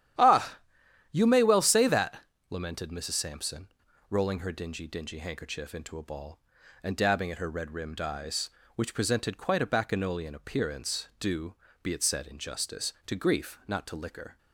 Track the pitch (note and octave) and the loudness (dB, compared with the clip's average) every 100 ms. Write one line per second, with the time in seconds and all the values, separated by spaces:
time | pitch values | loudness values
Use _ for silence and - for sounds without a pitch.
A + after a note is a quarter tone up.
0 | _ - F#4 C#3+ - - _ _ _ _ | _ 6 8 8 4 -14 _ _ _ _
1 | _ D3+ A3+ B3 A3 G3+ - A3 B3+ C3 | _ 4 6 8 8 8 6 6 6 4
2 | F#2 - _ _ _ F#2 F2 E2+ E2+ F2 | 2 -6 _ _ _ -4 -4 -6 -8 -6
3 | - - F2 D2+ - D2+ F#2 _ _ _ | -4 -4 -4 -6 -8 -8 -18 _ _ _
4 | _ G2+ G2 F#2+ F#2 E2 E2+ E2 D#2+ E2+ | _ 2 2 0 -4 -6 -8 -8 -8 -8
5 | D#2 D#2 F2 D#2 D2+ - D2 E2 D2 D#2+ | -8 -8 -8 -10 -10 -10 -8 -10 -10 -12
6 | D#2 D2 D#2 - _ _ - - F#2+ F#2+ | -10 -10 -12 -16 _ _ -20 -10 -6 0
7 | G2+ G2 F2+ E2 F2 E2 D#2+ E2 D#2 D#2 | 2 2 0 -4 -6 -6 -6 -8 -8 -6
8 | D#2+ D2 D2+ - - _ _ - A2+ - | -6 -6 -6 -6 -8 _ _ -4 -4 -2
9 | G2 A#2 - - - F#3+ B2+ A2+ A2 G2 | 0 0 -2 -4 0 0 2 0 0 -2
10 | F#2+ F2 D#2+ C#2+ - C#3 F2 C#2+ A#1+ - | 0 -2 -6 -10 -6 -2 -2 -4 -6 -6
11 | - _ G#2 E2 E2+ - _ _ - E2 | -8 _ -2 -2 -4 -12 _ _ -6 0
12 | - D2+ C#2 D2 - B1+ - G2 - - | 0 -2 -8 -12 -10 -6 -6 -6 -8 -8
13 | - G2 F3+ A#2 - - - G2 - D#2 | -8 -2 0 0 -2 -16 -6 -6 -6 -10
14 | D2+ - - - _ | -10 -12 -16 -18 _